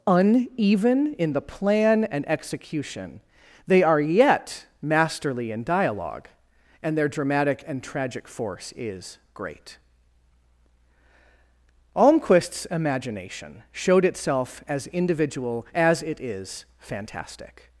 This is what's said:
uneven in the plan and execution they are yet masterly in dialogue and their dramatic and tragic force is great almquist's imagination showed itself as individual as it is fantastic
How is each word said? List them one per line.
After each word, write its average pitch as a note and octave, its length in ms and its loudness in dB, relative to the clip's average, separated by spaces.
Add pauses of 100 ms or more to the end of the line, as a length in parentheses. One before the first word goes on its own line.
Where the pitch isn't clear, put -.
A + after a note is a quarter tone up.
uneven A3 1080 2
in D#3+ 160 0
the C#3 80 0
plan G#3+ 640 2
and C#3+ 220 -6
execution C#3 920 -6 (460)
they F#3 160 6
are D#3 180 4
yet F#3+ 640 2 (160)
masterly D3 720 0
in A2 120 -6
dialogue A2+ 640 -2 (540)
and D#3 160 -2
their D3+ 100 2
dramatic C#3+ 600 0
and C3+ 160 -8
tragic C3 440 -8
force - 480 -8
is G2 440 -10 (140)
great - 440 -12 (2250)
almquist's G#3 720 4
imagination B2 1040 -6
showed F#3 340 4
itself C#3 600 -2
as C#3+ 200 -4
individual D3 880 -2
as E3 280 2
it D3+ 180 -8
is F#2+ 460 -10 (140)
fantastic - 920 -12 (100)